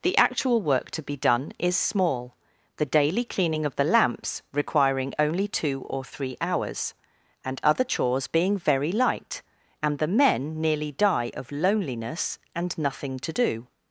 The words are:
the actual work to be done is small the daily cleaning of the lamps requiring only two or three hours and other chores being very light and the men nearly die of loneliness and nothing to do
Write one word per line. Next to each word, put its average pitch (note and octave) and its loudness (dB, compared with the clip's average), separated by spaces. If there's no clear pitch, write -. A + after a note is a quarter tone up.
the F#3+ 0
actual A#3+ 2
work D3 2
to D3+ -6
be D3 -4
done C3+ 0
is F3+ 0
small C3+ -2
the D3+ 0
daily D#3 2
cleaning D#3+ 0
of C#3+ -2
the C#3 2
lamps D#3 0
requiring C3+ 2
only E3 0
two C3+ -4
or C3+ -4
three C3 -8
hours B2+ -4
and C3 -4
other D#3 4
chores C3 0
being F#3 2
very D3 2
light G#3 -2
and D3 0
the D#3 2
men D#3+ 2
nearly D3+ 0
die C#3 2
of - -8
loneliness D3 -2
and F3 -2
nothing C3+ -2
to - -6
do C3+ 0